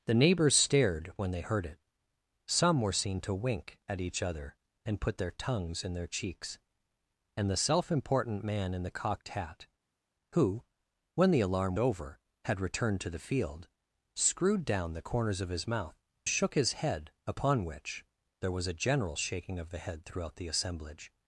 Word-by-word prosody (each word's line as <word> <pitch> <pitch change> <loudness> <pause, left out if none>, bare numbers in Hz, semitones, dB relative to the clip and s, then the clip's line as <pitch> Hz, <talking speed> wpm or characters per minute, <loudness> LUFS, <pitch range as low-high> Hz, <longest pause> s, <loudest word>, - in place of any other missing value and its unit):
The 120 - +3
neighbors 150 +1 +8
stared 95 - +6
when 100 -4 -3
they 90 -1 -4
heard 105 0 -2
it; 80 - -12 0.7
some 170 -4 +5
were 100 -4 0
seen 95 +1 +1
to 100 - -3
wink 110 +2 -4
at 100 -2 -5
each 90 0 -3
other, 75 -5 -5 0.3
and 105 -2 -3
put - - -2
their 90 -4 -3
tongues 90 -9 -3
in 95 - -5
their 85 -1 -6
cheeks; - - -5 0.8
and 100 -2 0
the 95 - 0
self 165 - +3
important 120 -8 0
man 105 -3 -2
in 90 -1 -4
the 90 - -6
cocked - - -4
hat, - - -8 0.7
who, 110 +7 +2 0.5
when 185 +3 +6
the 145 - +6
alarm 95 -1 +1
over, - - -1 0.3
had 95 - -1
returned 100 +1 -1
to - - -5
the 85 - -8
field, 85 - -3 0.5
screwed 190 0 +4
down 95 - -1
the 80 - -8
corners 110 -5 -1
of 95 - -5
his 85 +1 -4
mouth, 115 -8 -3 0.3
shook - - +2
his - - +4
head 75 0 -3 0.2
upon 135 -8 +1
which 80 - -8 0.3
there 95 -1 -2
was 90 0 -2
a - - -3
general 120 - 0
shaking 90 0 -3
of 85 -1 -10
the 85 -1 -8
head 80 +1 -9
throughout 85 -4 -8
the 90 - -8
assemblage. 80 -1 -3
95 Hz, 180 wpm, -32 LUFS, 85-120 Hz, 0.8 s, neighbors